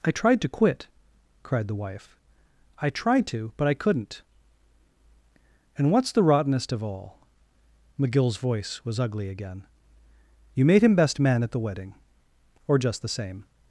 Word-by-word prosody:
"I - - 0
tried 230 +8 +3
to - - -2
quit," 220 -2 +1 0.6
cried 120 -6 -3
the 110 - -6
wife. 100 -1 -11 0.7
"I 150 - 0
tried 240 - +1
to, 110 -1 -7
but 145 - 0
I 145 - +2
couldn't." 135 - -3 1.5
"And 145 +1 +2
what's 255 +3 +3
the 220 - +4
rottenest 145 -6 +2
of 120 -4 -4
all" 95 -3 -10 0.8
McGill's 130 -4 +1
voice 115 -4 -5
was 115 0 -6
ugly 105 -5 -4
again 95 -1 -13 0.9
"you 130 - +3
made 195 +7 +7
him 230 -3 +7
best 155 -6 +3
man 130 -4 +3
at 115 - -5
the 125 - -3
wedding, 95 -3 -8 0.7
or 140 -2 +4
just 125 -3 -3
the - - -5
same. 95 -2 -7
125 Hz, 160 wpm, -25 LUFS, 105-150 Hz, 1.5 s, made